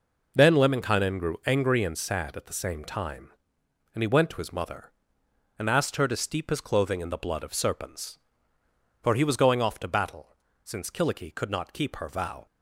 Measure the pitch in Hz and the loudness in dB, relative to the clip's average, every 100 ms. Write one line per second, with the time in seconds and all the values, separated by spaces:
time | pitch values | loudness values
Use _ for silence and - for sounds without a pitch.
0 | _ _ _ - 151 156 135 131 - 101 | _ _ _ 6 8 8 6 2 2 2
1 | 95 95 85 82 - 135 131 127 92 80 | 2 0 -2 -2 0 0 2 2 0 -4
2 | - 95 78 - - - 98 78 76 110 | -4 -4 -4 -10 -10 -6 -6 -6 -6 -6
3 | 82 65 - _ _ _ _ _ _ 117 | -6 -8 -18 _ _ _ _ _ _ -4
4 | 113 131 160 - 127 90 82 73 - _ | 2 4 2 -4 -6 -6 -6 -8 -16 _
5 | _ _ _ _ _ _ 107 131 - - | _ _ _ _ _ _ 0 0 0 -2
6 | 135 113 - 156 - 147 - 107 95 92 | -2 -2 -4 -6 -4 -6 2 2 2 -2
7 | 85 85 90 80 - - 110 87 - - | -4 -6 -4 -6 -6 -2 -2 -4 -10 -12
8 | - - _ _ _ _ _ _ _ _ | -14 -16 _ _ _ _ _ _ _ _
9 | 120 117 151 123 135 123 110 - 90 104 | 0 2 2 4 4 4 0 -2 -2 0
10 | 92 82 - _ _ _ - 101 - - | -2 -6 -20 _ _ _ -10 -10 -10 -2
11 | 160 - 80 - 107 98 85 - 147 - | -2 -2 -8 -8 -4 -4 -6 -4 -6 -4
12 | 82 92 87 67 - _ | -8 -4 -4 -6 -18 _